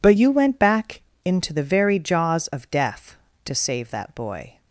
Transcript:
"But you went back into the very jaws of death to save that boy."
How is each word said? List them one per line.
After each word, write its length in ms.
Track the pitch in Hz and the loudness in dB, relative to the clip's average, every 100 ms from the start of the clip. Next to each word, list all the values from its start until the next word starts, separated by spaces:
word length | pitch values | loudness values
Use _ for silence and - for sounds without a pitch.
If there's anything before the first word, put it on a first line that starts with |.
"But 140 | 202 | 6
you 180 | 208 254 | 6 4
went 260 | 277 277 254 | 4 0 2
back 440 | 202 220 220 - _ _ 180 | 2 2 -4 -18 _ _ -2
into 260 | 185 - | -2 -2
the 120 | 151 | -6
very 360 | 139 190 202 196 | 0 0 2 0
jaws 480 | 151 175 165 165 | 0 0 0 -2
of 240 | - 139 - | -4 -10 -4
death 460 | 143 127 101 - - _ _ | -2 -2 -6 -20 -20 _ _
to 100 | - | -8
save 340 | 123 - 123 117 | -6 -4 -6 -6
that 220 | 110 98 | -10 -10
boy." 440 | - 113 87 60 _ _ | -10 -8 -8 -12 _ _